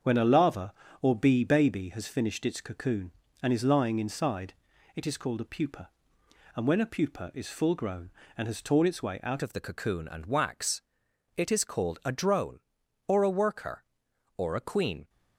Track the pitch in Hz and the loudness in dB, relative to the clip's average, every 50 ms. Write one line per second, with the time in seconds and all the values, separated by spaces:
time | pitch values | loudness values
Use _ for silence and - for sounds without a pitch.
0 | _ 135 120 120 113 117 131 156 180 165 135 98 92 101 - _ - - - - | _ 4 4 4 6 8 8 8 6 6 2 -2 -10 -10 -12 _ -20 -20 -10 0
1 | - 135 123 104 - 135 131 123 120 - 147 151 151 135 - 98 92 90 80 113 | 2 2 2 6 6 6 6 6 4 4 4 4 4 4 2 -2 -8 -8 -10 -10
2 | 98 - - 135 117 107 - - - 117 - - _ - 107 - - 135 117 101 | -10 -6 -2 0 0 0 -2 -2 -6 -6 -6 -6 _ -12 -12 -4 -2 -2 -2 -2
3 | 92 92 _ _ _ _ _ _ - 123 123 110 120 131 143 143 127 113 110 110 | -4 -8 _ _ _ _ _ _ 0 0 0 2 4 4 4 4 4 2 0 0
4 | 107 107 - - 165 143 107 92 95 95 - _ _ _ _ _ _ _ _ 165 | -2 -4 -4 -2 -2 -2 -2 -4 -8 -10 -14 _ _ _ _ _ _ _ _ -8
5 | - 151 139 - - 135 117 107 113 _ - - 160 143 - - 87 - _ _ | -6 -6 -8 -4 -4 -4 -4 -4 -6 _ -4 -4 -4 -4 -4 -12 -18 -18 _ _
6 | _ _ _ _ _ _ - _ - - _ - 113 135 165 208 226 220 - - | _ _ _ _ _ _ -20 _ -20 -10 _ -2 2 2 2 2 0 -2 0 -2
7 | 156 143 _ - 92 - - 135 107 - - - 156 160 175 - - 101 92 90 | -2 -2 _ -12 -12 -10 -8 -10 -10 -10 -4 0 0 0 0 0 -2 -4 -4 -6
8 | 85 92 _ - - - - - 110 113 107 - - - 147 151 165 180 170 - | -10 -14 _ -20 -20 -16 -8 -6 -4 -4 -4 -8 0 4 4 4 4 4 0 -2
9 | - 101 92 - - 123 131 - - - - 95 - - 90 - - 113 95 85 | -6 -6 -6 -4 -4 -4 -4 -4 -4 -6 -6 -10 -10 -8 -12 -4 -2 -2 -2 -2
10 | 78 - - 80 82 98 127 151 143 76 - _ - - - - _ _ _ _ | -4 -8 -10 -12 -6 -2 0 0 0 -2 -4 _ -4 -4 -4 -6 _ _ _ _
11 | _ _ _ _ _ _ _ - 175 - 113 104 - - - - 92 85 82 - | _ _ _ _ _ _ _ -4 -2 0 0 -2 -2 -2 -2 -2 -2 -2 -2 -4
12 | _ 131 127 - 180 196 202 175 107 69 62 - _ _ _ _ _ _ _ _ | _ -6 -4 0 0 2 2 2 0 -4 -8 -16 _ _ _ _ _ _ _ _
13 | _ - 190 202 202 196 185 185 208 214 - - - - 60 - _ _ _ _ | _ 2 2 4 4 2 2 2 0 0 -2 -4 -10 -10 -10 -10 _ _ _ _
14 | _ _ _ _ _ _ _ - 92 82 82 - _ - - 208 180 117 82 71 | _ _ _ _ _ _ _ -4 -2 -2 -2 -4 _ -2 -2 0 0 0 -2 -6
15 | - _ _ _ _ _ _ | -10 _ _ _ _ _ _